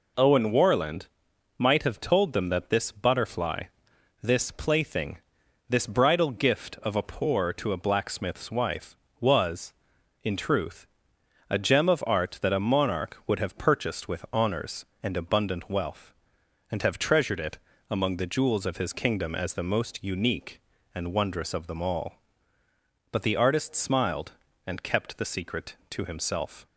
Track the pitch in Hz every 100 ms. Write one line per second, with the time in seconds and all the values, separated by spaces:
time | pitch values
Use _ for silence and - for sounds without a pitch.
0 | _ - 135 139 110 117 185 123 78 80
1 | - _ _ _ _ _ 127 151 135 104
2 | - 185 196 104 90 90 - 113 - 101
3 | 120 127 110 - 82 82 - _ _ _
4 | _ _ 110 123 - - - 156 151 -
5 | 73 85 _ _ _ _ _ 123 - 104
6 | 135 170 160 107 131 113 - - 110 104
7 | - - 120 117 87 - 110 92 101 101
8 | - - 87 - - 117 117 - - _
9 | _ _ 120 135 90 85 - _ _ _
10 | _ _ 113 98 - 135 82 - - _
11 | _ _ _ _ _ 101 104 135 175 165
12 | - 101 87 - 95 95 107 139 139 85
13 | - - - 98 101 - - 147 85 -
14 | - 90 - 110 110 82 - - - _
15 | 101 87 82 107 101 90 - 98 78 -
16 | - _ _ _ _ _ _ 107 104 82
17 | - 156 131 90 78 - _ _ _ 101
18 | 95 90 90 - 131 107 98 85 90 -
19 | 123 104 82 87 90 - 87 107 120 -
20 | 98 92 120 82 - - _ _ _ -
21 | 87 98 101 87 80 90 85 82 90 85
22 | - _ _ _ _ _ _ _ _ _
23 | _ 110 113 104 123 151 - - - 135
24 | 107 73 80 _ _ _ - 87 - -
25 | - - 107 - 87 82 - - _ -
26 | 78 80 - 87 71 - -